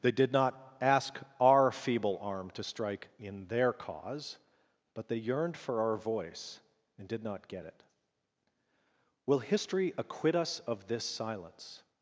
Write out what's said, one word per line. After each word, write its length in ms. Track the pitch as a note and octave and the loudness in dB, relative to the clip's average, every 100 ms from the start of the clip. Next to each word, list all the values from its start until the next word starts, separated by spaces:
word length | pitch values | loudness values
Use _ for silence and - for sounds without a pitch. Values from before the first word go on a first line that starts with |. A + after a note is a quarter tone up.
They 100 | B2 | 2
did 200 | A2+ C3 | 4 4
not 460 | C3+ C3 - - - | 6 4 0 -20 0
ask 380 | B2+ C3+ - - - - | 4 4 2 -12 -16 4
our 320 | B2+ C#3 C3+ | 8 8 6
feeble 460 | - - A#2 G#2 F#2 | 2 0 2 2 -2
arm 300 | G2+ F#2+ F#2 | -4 -6 -8
to 120 | - | -10
strike 460 | G2+ - G#2+ G2+ - _ | -10 -4 -4 -4 -10 _
in 300 | G#2 G2 F2+ | -12 -12 -4
their 240 | A#2 B2+ | 2 2
cause, 640 | A#2 - D#2+ F2 C#3+ D3 - _ _ _ _ _ | 0 -10 -10 -10 -10 -10 -16 _ _ _ _ _
but 140 | - - | -12 -4
they 80 | A#2 | -2
yearned 400 | A2+ C#3 E3+ D#3+ | 0 0 -2 -4
for 240 | - A#2 | -2 0
our 160 | A2+ A2 | 2 0
voice 640 | A2 A2 E2+ - - - _ _ _ - | 0 -2 -4 -10 -14 -16 _ _ _ -20
and 100 | F#2+ | -8
did 160 | A2+ | -6
not 240 | A2 G2 - | -6 -8 -10
get 180 | F#2+ E2 | -12 -12
it. 180 | _ _ _ _ _ _ _ _ _ _ _ _ _ _ _ - | _ _ _ _ _ _ _ _ _ _ _ _ _ _ _ 0
Will 140 | C#3 | 0
History 520 | A2+ G#3 - F#3+ F#3 - | 2 -2 0 0 0 -2
acquit 380 | - - D#3 E3+ | -8 0 2 2
us 240 | D#3+ - | -2 -6
of 280 | - A2 F#2+ | -6 -6 -4
this 160 | A2+ | -4
silence? 760 | - - A2 G#2+ E2 - - - _ _ | -4 -6 -6 -6 -10 -18 -20 -20 _ _